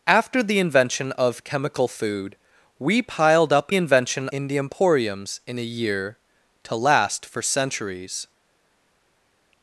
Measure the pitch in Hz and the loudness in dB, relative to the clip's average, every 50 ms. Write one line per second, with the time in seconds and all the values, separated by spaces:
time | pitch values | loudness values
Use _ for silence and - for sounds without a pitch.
0 | _ - 180 220 226 - - 254 233 202 214 196 185 170 135 135 127 123 - - | _ 4 4 4 2 0 -2 -2 0 2 2 2 2 4 4 4 4 4 -2 -6
1 | 139 135 - - 127 123 117 - _ - 147 139 135 139 - - 127 117 - - | -6 -8 -2 0 0 0 0 -4 _ -8 -6 -6 -6 -4 0 -2 -2 -2 -2 -6
2 | 113 107 104 98 95 98 - _ _ _ _ _ _ _ _ _ 127 156 208 247 | -4 -4 -4 -4 -6 -10 -12 _ _ _ _ _ _ _ _ _ -2 0 0 0
3 | 233 - - - 160 156 160 165 165 139 147 143 - - 196 190 175 139 139 127 | -2 -4 -2 2 4 6 6 6 4 4 2 2 2 2 -2 0 2 4 4 4
4 | 127 - - 143 131 131 - 139 139 135 143 143 139 139 - - 196 180 160 135 | 4 2 -6 -6 -6 -6 -6 -6 -6 -4 -2 -4 -4 -4 -2 0 2 4 4 2
5 | 117 104 98 98 98 - - - _ - 123 123 120 117 117 117 117 107 101 98 | 2 -2 -4 -6 -10 -12 -14 -14 _ -10 -8 -8 -8 -8 -4 -4 -2 -2 -2 -2
6 | 95 101 113 _ _ _ _ _ _ _ _ _ _ - 123 113 120 143 147 123 | -4 -8 -10 _ _ _ _ _ _ _ _ _ _ -6 -4 0 2 4 4 4
7 | 104 101 - - - - - 120 - - - 139 135 135 - - 110 98 92 92 | 2 0 -4 -8 -12 -10 -10 -6 -6 -2 -2 -2 -2 -4 -6 -8 -8 -8 -8 -10
8 | 92 92 - - - _ _ _ _ _ _ _ _ _ _ _ _ _ _ _ | -12 -12 -12 -12 -12 _ _ _ _ _ _ _ _ _ _ _ _ _ _ _
9 | _ _ _ _ _ _ _ _ _ _ _ _ | _ _ _ _ _ _ _ _ _ _ _ _